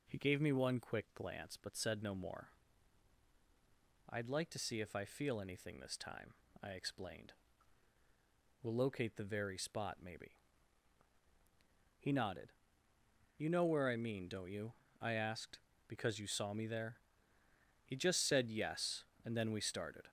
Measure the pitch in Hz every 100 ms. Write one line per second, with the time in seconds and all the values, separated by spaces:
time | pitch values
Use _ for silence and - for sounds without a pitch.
0 | - - 139 143 151 131 127 127 - 110
1 | - - 95 - 82 - 101 - 113 107
2 | 104 95 90 - - - _ _ - -
3 | - - _ - _ _ _ - _ _
4 | - 117 120 147 170 - - 113 104 104
5 | 101 - 143 113 95 90 90 76 64 -
6 | - - - - - - 104 92 - -
7 | 90 82 - - _ _ - - _ _
8 | _ _ _ _ _ _ 117 117 131 -
9 | 113 - 101 104 101 95 - 113 98 -
10 | 90 82 - - _ _ _ _ _ _
11 | _ _ _ - _ _ - _ _ _
12 | 139 139 107 90 - - _ _ _ _
13 | _ _ _ - 151 175 175 151 135 117
14 | 117 101 90 95 90 104 113 - _ _
15 | 113 113 110 110 - - _ _ - 113
16 | 120 104 101 - 104 107 110 113 113 117
17 | _ _ _ _ _ _ - _ - 135
18 | 185 170 - 143 117 110 87 85 - -
19 | - - 120 117 110 107 - 101 78 -
20 | -